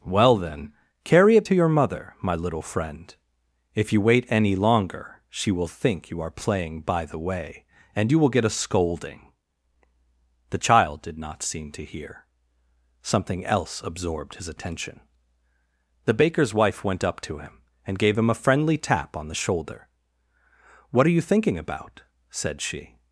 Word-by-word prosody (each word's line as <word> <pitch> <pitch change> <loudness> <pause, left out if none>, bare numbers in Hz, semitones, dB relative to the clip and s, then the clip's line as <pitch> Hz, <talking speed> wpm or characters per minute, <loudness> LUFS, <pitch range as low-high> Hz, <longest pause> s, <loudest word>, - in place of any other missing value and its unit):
"Well, 110 +6 +6
then, 75 -6 -9 0.3
carry 195 +7 +8
it 210 - +4
to 195 -2 +2
your 170 -2 +5
mother, 145 -5 0
my 90 - -1
little 80 -1 -6
friend. 80 +1 -8 0.6
If 105 - -1
you 110 -1 +3
wait 115 +3 +5
any 110 -3 +3
longer, 105 -1 0
she 105 - -2
will 90 -2 -3
think - - -3
you 85 - -8
are 80 0 -6
playing 85 -4 -4
by 85 +1 -2
the 75 - -12
way, 90 +1 -7 0.3
and 105 +6 +1
you 160 - +6
will 150 -4 +5
get 120 -1 +2
a 110 - +2
scolding." 85 -6 -3 1.2
The - - -5
child - - +4
did 80 - -12
not 75 -1 -12
seem 75 -3 -5
to - - -12
hear. - - -14 0.8
Something - - -2
else - - -2
absorbed 80 -4 -8
his - - -11
attention. - - -10 1.1
The 115 - +3
baker's 150 -3 +2
wife 105 -2 +2
went 95 -3 -3
up - - -2
to - - -9
him - - -18 0.2
and 95 -1 -6
gave 105 +1 +3
him 115 +1 +3
a 115 - -2
friendly 150 +3 +3
tap - - -2
on 75 0 -9
the 80 - -12
shoulder. - - -4 1.0
"What 130 +4 +4
are 170 +1 +4
you 165 - +3
thinking 200 - +1
about?" 75 - -11 0.3
said - - -5
she. - - -7
105 Hz, 170 wpm, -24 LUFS, 85-125 Hz, 1.2 s, carry